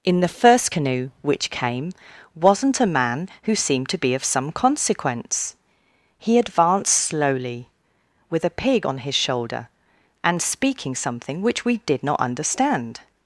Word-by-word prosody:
In 180 -1 +2
the 180 - +3
first 240 +7 +5
canoe 135 -5 -2
which 145 0 -1
came, 125 +6 -4 0.4
wasn't 200 +11 +4
a 245 - +4
man 140 +2 -1
who 220 -1 0
seemed 135 -7 0
to 190 - -2
be 130 -3 0
of 135 - -4
some 135 +4 0
consequence; 260 - -1 0.6
he 230 +2 +3
advanced 190 -3 +3
slowly, 130 -5 0 0.6
with 165 +1 -2
a 175 - +1
pig 240 -5 0
on 135 - -3
his 135 +1 -6
shoulder, 120 -4 -1 0.5
and 170 0 +1
speaking 255 - -1
something 125 +7 -6
which 240 +2 -1
we 240 0 +1
did 145 -4 -1
not 145 +2 -1
understand. 130 - -1
155 Hz, 150 wpm, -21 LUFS, 130-200 Hz, 0.6 s, first